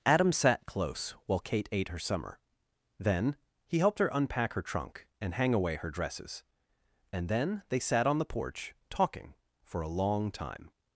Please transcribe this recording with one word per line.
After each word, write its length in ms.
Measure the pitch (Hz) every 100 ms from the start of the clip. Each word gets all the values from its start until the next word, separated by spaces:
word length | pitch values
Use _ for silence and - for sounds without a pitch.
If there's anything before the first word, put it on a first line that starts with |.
Adam 260 | - 160 185
sat 340 | 160 135 113
close 460 | - 101 80 - - - -
while 120 | 95
Kate 300 | - 107 -
ate 180 | 101 95
her 100 | 85
summer, 400 | - 92 50 - _ _ _ _ _ _
then 360 | 104 90 120 143 _ _ _
he 120 | 165
helped 200 | 196 208
her 100 | 190
unpack 420 | 143 139 - 117
her 80 | -
trunk 460 | - - - - - _
and 160 | 98
hang 180 | 87 127
away 220 | 113 87
her 160 | 78 82
dresses, 520 | 78 82 - - - _ _ _ _ _ _ _
and 160 | 92 87
then 320 | 110 151 208 _
they 100 | 131
sat 280 | - 120 127
on 100 | 151
the 80 |
porch 480 | 160 117 127 - - - _
talking 460 | - 190 - - - _ _
for 180 | _ 87
a 60 | 80
long 440 | 85 98 104 104
time. 400 | - 69 - 80 _ _